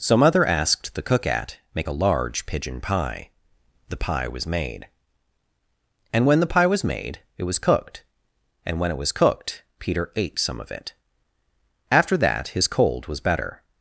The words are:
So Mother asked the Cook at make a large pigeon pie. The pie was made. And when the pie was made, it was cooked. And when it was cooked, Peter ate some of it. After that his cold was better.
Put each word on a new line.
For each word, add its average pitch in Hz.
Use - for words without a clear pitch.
So 113
Mother 160
asked -
the -
Cook 123
at 58
make 80
a 76
large 71
pigeon 64
pie. 69
The 85
pie 64
was 62
made. 65
And 120
when 147
the 170
pie 175
was 196
made, -
it 95
was 90
cooked. -
And 82
when 87
it 76
was 73
cooked, -
Peter 85
ate 95
some 60
of -
it. -
After 160
that 65
his -
cold 64
was 76
better. -